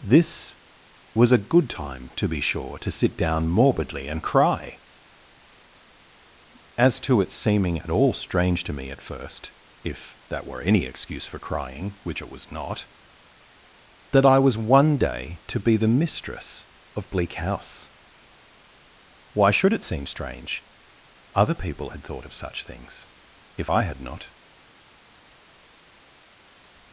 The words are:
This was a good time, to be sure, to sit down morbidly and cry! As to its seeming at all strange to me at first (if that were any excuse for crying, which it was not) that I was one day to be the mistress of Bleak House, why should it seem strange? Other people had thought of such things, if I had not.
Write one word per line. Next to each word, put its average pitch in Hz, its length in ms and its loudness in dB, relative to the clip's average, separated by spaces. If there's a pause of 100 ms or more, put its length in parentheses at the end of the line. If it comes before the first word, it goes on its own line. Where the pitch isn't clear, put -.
This - 540 2 (560)
was 117 180 6
a 123 60 6
good 131 320 2
time, 65 460 -8
to 101 120 0
be 80 140 -2
sure, 71 380 -4
to - 100 -4
sit 92 260 0
down 80 320 0
morbidly 85 600 2
and 78 160 -6
cry! 135 560 0 (2000)
As 123 260 4
to 117 200 4
its - 140 0
seeming 98 420 2
at 80 140 -6
all 113 200 4
strange 90 520 0
to 80 100 -4
me 67 160 -8
at 69 120 -12
first - 500 -10 (320)
(if - 340 -8 (120)
that 65 180 -6
were 64 140 -10
any 85 240 4
excuse 65 420 -8
for 78 100 -12
crying, 76 680 -8
which 82 180 -6
it 69 80 -14
was - 200 -14
not) 78 380 -8 (1300)
that 135 120 6
I 135 140 8
was 135 180 4
one 135 400 4
day 69 500 -4
to - 120 -2
be 110 160 4
the 110 140 2
mistress - 800 -2 (280)
of - 160 -8
Bleak 87 220 -2
House, - 580 -6 (1400)
why 101 180 6
should 190 220 4
it - 100 -2
seem 71 220 -2
strange? 64 600 -8 (680)
Other 110 200 2
people 73 340 -6
had - 160 -14
thought 67 200 -10
of - 80 -14
such - 300 -8
things, - 460 -16 (480)
if 82 120 -4
I 87 140 2
had 80 180 -4
not. 65 320 -12 (2500)